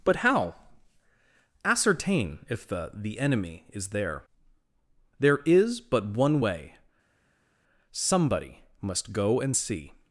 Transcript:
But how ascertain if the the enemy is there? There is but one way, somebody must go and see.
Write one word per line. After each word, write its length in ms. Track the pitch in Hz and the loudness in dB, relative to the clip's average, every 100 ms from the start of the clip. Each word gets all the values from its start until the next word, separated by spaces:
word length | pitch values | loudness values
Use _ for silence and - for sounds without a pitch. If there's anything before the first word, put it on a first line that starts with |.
But 140 | - 180 | 2 2
how 380 | 247 247 87 - - - _ _ _ _ _ _ _ _ | 2 2 -2 -8 -20 -20 _ _ _ _ _ _ _ _
ascertain 840 | 190 233 - - - 185 87 73 - | -2 2 2 2 0 -2 -2 -8 -8
if 180 | 117 - | -8 -6
the 240 | 92 82 | -8 -8
the 260 | 101 104 107 | -8 -8 -2
enemy 460 | 143 123 87 82 - | 0 0 -2 -12 -14
is 200 | 104 98 | -12 -6
there? 360 | 104 95 71 - _ _ _ _ _ _ _ _ _ | -4 -4 -6 -12 _ _ _ _ _ _ _ _ _
There 200 | 139 143 | 2 4
is 360 | 160 180 226 240 | 4 4 4 -2
but 360 | - 123 104 104 | -2 -2 0 0
one 240 | 143 151 | 2 2
way, 360 | 110 82 73 - _ _ _ _ _ _ _ _ _ _ _ | 0 -4 -10 -20 _ _ _ _ _ _ _ _ _ _ _
somebody 720 | - - 185 151 90 69 - _ _ | -6 0 2 2 0 -6 -18 _ _
must 320 | 101 90 - | -6 -6 -6
go 280 | 104 101 120 | -2 0 0
and 160 | 135 | 0
see. 380 | 127 - 95 71 - _ | -4 -4 -8 -10 -20 _